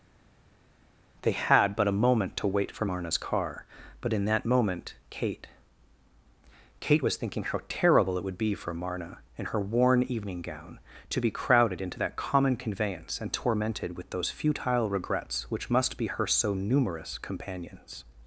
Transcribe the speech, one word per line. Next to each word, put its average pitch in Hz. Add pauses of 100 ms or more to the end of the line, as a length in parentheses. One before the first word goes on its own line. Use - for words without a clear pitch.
(1200)
They 110
had 104
but 101
a 101
moment 120
to 104
wait 98
for -
Marna's 90
car, 82 (360)
but 113
in 101
that 110
moment 113 (140)
Kate - (1300)
Kate 147
was 113
thinking 107
how -
terrible 107
it 90
would 95
be 107
for 90
Marna, 90 (180)
in 104
her 107
worn 123
evening 104
gown, 85 (320)
to 127
be 117
crowded 117
into 92
that 95
common 135
conveyance 101
and 104
tormented 107
with 87
those 90
futile 123
regrets -
which -
must 123
be 110
her -
so -
numerous 98
companions. - (220)